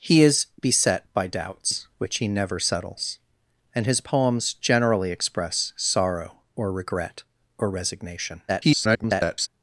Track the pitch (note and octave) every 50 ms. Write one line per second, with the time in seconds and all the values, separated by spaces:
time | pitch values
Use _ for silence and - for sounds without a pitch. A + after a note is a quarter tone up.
0 | - - E3 D#3+ D3+ D3 C#3+ - - _ _ - - C3 A#2+ - - A#2 F#2 -
1 | _ _ _ G#2 F#2 F#2 - F#2 D#2+ F2+ G2 _ - - - - - _ _ _
2 | A2+ - - - B2 G#2 G2+ G2+ G2+ F#2 F#2+ F2 - - - F2 F2+ F#2+ F#2+ -
3 | - - - _ _ _ _ _ _ _ _ _ _ _ _ A#2+ G#2+ C3 B2+ -
4 | - - - C#3 C3 B2+ A#2+ A#2 - - - _ - - B2 A#2+ A#2+ A#2 A2+ F#2+
5 | F#2 F2+ F2 - - - - - F2 E2 - - - - _ - - - - G#2
6 | F#2 F#2 F2+ E2+ E2 E2+ - _ _ _ _ - A2 G2 F#2 F#2 F#2 - G2+ F2+
7 | E2+ F2+ - - - _ _ _ _ _ _ - A2+ G2+ F#2+ F#2 F2+ - - F2
8 | F2 F2 F2 E2+ - - E2 D#2+ _ - F#2+ - - D#3+ D3 - - A2 A2+ -
9 | A2 A2+ G2+ F#2+ F2 E2 - - - - _ _